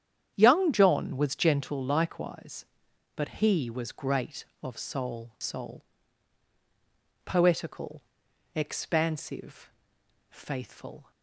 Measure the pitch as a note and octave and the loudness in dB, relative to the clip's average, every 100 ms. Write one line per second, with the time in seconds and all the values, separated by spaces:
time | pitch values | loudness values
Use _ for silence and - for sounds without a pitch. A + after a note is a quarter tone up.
0 | _ _ _ - A3 E4 F#4 G#3+ G3 C#3+ | _ _ _ 8 8 8 4 6 6 6
1 | C#3+ C3 C#3+ - E3+ C#3+ - C#3 C3 D3 | -2 -2 -2 2 2 2 -2 -4 -2 0
2 | E3 - - - - - - _ _ _ | 0 -4 -10 -10 -14 -16 -18 _ _ _
3 | _ - D3 - G#3+ F#3 A#2+ A#2 A#2+ - | _ -8 -6 0 2 2 0 -4 -8 -4
4 | C3+ C3+ A#2+ - - _ C3+ - - C#3+ | 0 0 -2 -10 -16 _ -10 -10 -6 -4
5 | B2+ A#2 A#2 _ - C#3 A#2+ C3+ _ _ | -4 -6 -12 _ -8 -8 -8 -12 _ _
6 | _ _ _ _ _ _ _ _ _ _ | _ _ _ _ _ _ _ _ _ _
7 | _ _ - F3+ F3 D#3+ D3+ - - - | _ _ -2 4 4 4 -4 -10 -10 -12
8 | _ _ _ _ _ D#3+ D3+ - - D#3+ | _ _ _ _ _ -4 -4 -6 -2 0
9 | E3 D#3 - A2+ - - - _ _ _ | 0 -4 -8 -10 -12 -18 -20 _ _ _
10 | _ _ _ - - C3 B2 - A#2 - | _ _ _ -18 -8 -6 -8 -12 -14 -14
11 | - _ | -20 _